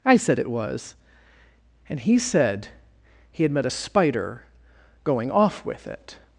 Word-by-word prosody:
I 260 -1 +9
said - - +1
it - - -3
was, 115 -3 -6 0.9
and 150 - -6
he 225 - +4
said 105 - +1 0.6
he 165 - -2
had 155 - +3
met 140 -2 0
a 125 - -1
spider 160 - 0 0.6
going 120 +4 0
off 210 +5 +3
with - - -8
it. - - -14
150 Hz, 150 wpm, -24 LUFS, -, 0.9 s, I